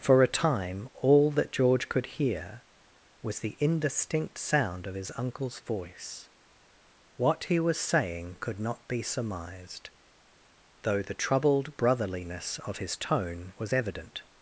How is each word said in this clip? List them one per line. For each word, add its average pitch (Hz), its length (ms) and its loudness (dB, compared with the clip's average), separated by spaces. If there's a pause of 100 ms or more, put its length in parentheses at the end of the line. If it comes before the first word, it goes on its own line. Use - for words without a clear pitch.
For 131 220 8
a 123 40 8
time 101 680 -2
all 143 380 6
that 147 180 0
George 127 360 4
could - 200 0
hear 104 560 -4 (580)
was 110 200 -4
the 107 180 -6
indistinct 156 800 -2
sound 95 480 0
of 95 80 -6
his 95 200 -6
uncle's 127 440 -4
voice: - 720 -8 (880)
what 139 260 2
he 170 160 2
was 165 200 0
saying 87 600 -2
could 101 200 -6
not 110 280 -4
be 120 160 -4
surmised, 92 880 -8 (920)
though 101 220 0
the - 100 -8
troubled 139 640 2
brotherliness 92 880 -2
of - 140 -6
his - 180 -6
tone 90 640 -4
was 110 160 -4
evident. 117 500 -4 (200)